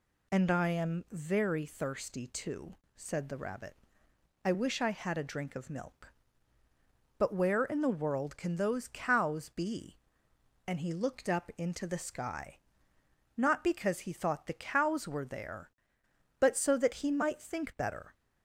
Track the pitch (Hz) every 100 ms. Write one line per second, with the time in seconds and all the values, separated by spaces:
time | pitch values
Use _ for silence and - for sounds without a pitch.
0 | _ _ _ 190 180 175 175 170 165 165
1 | - 175 151 202 208 156 147 - 135 135
2 | - 127 123 - - 123 - - _ -
3 | - 156 139 135 95 95 - - _ _
4 | _ _ _ _ 185 185 254 - 233 202
5 | 180 165 143 151 143 131 - 139 - _
6 | - _ _ _ _ _ _ _ _ _
7 | _ _ 202 185 185 208 262 294 294 170
8 | 151 135 147 - 180 170 202 247 - -
9 | - 240 160 156 - - 180 226 - -
10 | _ _ _ _ _ _ - 175 170 165
11 | 254 - - 175 - - 170 175 180 170
12 | - - 123 78 58 - _ _ _ _
13 | _ _ _ - 269 - 349 339 202 175
14 | - 165 175 151 - - - 277 302 311
15 | - 143 131 - - 104 - _ _ _
16 | _ _ _ _ 262 - - 269 240 -
17 | 285 285 302 302 - 330 311 - 110 -
18 | - _ _ _